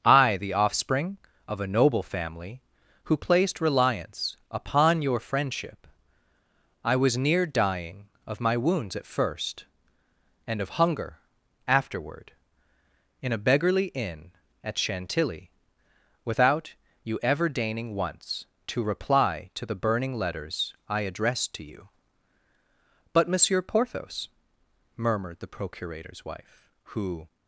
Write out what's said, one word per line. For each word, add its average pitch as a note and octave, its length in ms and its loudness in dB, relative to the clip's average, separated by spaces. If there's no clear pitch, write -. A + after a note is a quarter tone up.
I, A#2+ 340 8
the F#2+ 160 -4
offspring C3 640 0
of G#2 100 -4
a G2 80 -4
noble A2+ 360 4
family, E2+ 580 -8
who D#3 120 2
placed F3+ 440 2
reliance B2+ 760 0
upon D#3 540 2
your C3 160 0
friendship, - 680 -6
I A#2+ 100 4
was C3 220 4
near D#3+ 280 2
dying G2 600 -2
of G#2 140 -8
my A#2 180 2
wounds C3 380 0
at G#2 120 -8
first, - 580 -4
and A2 140 -4
of F#2+ 100 -4
hunger C#3+ 480 0
afterward, E2 640 -2
in B2+ 120 -2
a A2 60 0
beggarly E3 480 2
inn F2 440 -8
at - 160 -6
Chantilly, F#2 720 -2
without C3 500 2
you A2 180 -4
ever C#3+ 280 2
deigning A2+ 440 -4
once F2 520 -6
to A#2 160 -2
reply G2+ 680 0
to - 100 -8
the G#2 100 -4
burning A#2+ 400 0
letters D#2+ 580 -6
I G#2+ 140 -2
addressed G#2+ 540 -2
to D#2+ 100 -10
you." D2 240 -16
"But, E3 140 4
Monsieur F#3 340 2
Porthos," - 680 -4
murmured G2+ 460 -4
the F#2 80 -12
procurator's E2 760 -10
wife, - 440 -12
who F2+ 420 -6